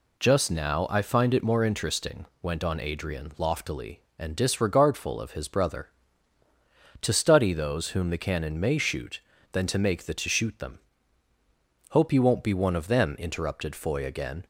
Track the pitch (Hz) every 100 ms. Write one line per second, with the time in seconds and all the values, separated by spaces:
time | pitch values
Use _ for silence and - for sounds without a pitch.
0 | _ _ 120 139 - 80 73 76 90 104
1 | 104 120 123 127 110 117 113 101 78 -
2 | - 71 85 _ 87 82 85 78 73 76
3 | 78 65 71 - 80 80 - 69 55 -
4 | _ - 80 80 123 - 110 135 147 -
5 | - 57 55 - - 98 90 - - _
6 | _ _ _ _ _ _ _ _ - -
7 | - 110 - 156 104 80 73 76 - 95
8 | 90 85 - 87 80 78 104 151 - 67
9 | 58 - _ _ _ 92 92 98 101 87
10 | - 80 - - 113 - 64 - _ _
11 | _ _ _ _ _ _ _ _ _ 147
12 | 160 139 123 113 107 92 95 85 82 123
13 | 85 - 82 - 80 - 76 - 80 71
14 | 67 71 65 73